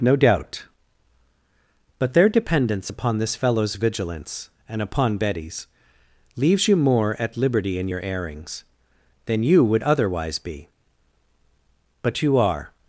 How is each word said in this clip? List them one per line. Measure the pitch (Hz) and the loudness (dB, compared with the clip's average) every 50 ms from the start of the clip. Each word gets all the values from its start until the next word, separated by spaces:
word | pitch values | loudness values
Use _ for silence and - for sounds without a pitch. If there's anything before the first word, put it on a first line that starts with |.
No | 120 123 139 | 4 4 4
doubt | 135 135 120 101 - 69 _ - - - _ _ _ _ _ _ _ _ _ _ _ _ _ _ _ _ _ _ _ _ _ _ _ _ _ _ _ | 6 6 4 4 4 0 _ -16 -18 -18 _ _ _ _ _ _ _ _ _ _ _ _ _ _ _ _ _ _ _ _ _ _ _ _ _ _ _
but | 131 127 127 | -4 2 4
their | 170 185 220 | 4 4 6
dependence | 208 233 226 - 165 151 131 107 107 98 - | 4 2 2 2 0 2 2 2 0 -4 -4
upon | - 98 - - 120 113 | -8 -10 -4 -2 -2 0
this | 107 110 110 - | 0 -2 -4 -4
fellow's | - - 127 117 113 107 104 - | -2 0 0 2 2 0 -2 -2
vigilance, | 95 107 113 - - 95 85 85 78 - - - - - _ _ _ _ - | -2 -2 -2 -2 -2 -6 -6 -6 -8 -10 -12 -14 -14 -16 _ _ _ _ -10
and | 110 110 | -6 -6
upon | 107 98 - - 135 113 107 | -6 -4 -2 -2 0 0 0
Betty's, | 95 110 104 98 85 78 82 - - - _ _ _ _ _ _ _ _ _ _ _ _ _ _ | -2 -2 -2 -2 -4 -8 -10 -14 -16 -18 _ _ _ _ _ _ _ _ _ _ _ _ _ _
leaves | 120 127 160 196 190 - - | -2 2 2 2 2 2 2
you | 202 | 2
more | 175 143 135 127 117 107 107 107 - | 4 4 4 4 2 2 0 -2 -4
at | 117 113 - | -6 -6 -2
liberty | 120 127 135 117 110 92 98 92 | -2 -2 0 0 0 0 0 -4
in | 90 92 | -2 -4
your | 95 90 90 | -4 -6 -6
airings, | 90 98 95 92 90 80 73 76 80 - - - _ _ _ _ _ _ _ _ _ _ _ _ _ | -6 -6 -6 -6 -6 -8 -10 -12 -14 -14 -16 -16 _ _ _ _ _ _ _ _ _ _ _ _ _
than | - 113 110 | -4 -2 0
you | 113 135 180 175 131 | 2 4 4 4 6
would | 107 110 113 | 4 2 0
otherwise | - 147 151 - 113 95 90 85 80 82 78 - | 2 0 0 0 0 -2 -2 -4 -6 -6 -8 -8
be. | _ 85 78 73 73 _ _ _ _ _ _ _ _ _ _ _ _ _ _ _ _ _ _ _ _ _ _ _ _ _ _ _ | _ -10 -12 -12 -16 _ _ _ _ _ _ _ _ _ _ _ _ _ _ _ _ _ _ _ _ _ _ _ _ _ _ _
But | - 123 113 - | -6 -4 -4 0
you | 156 147 135 | 0 2 4
are | 127 110 95 82 73 73 - _ _ _ | 4 2 2 0 -4 -8 -14 _ _ _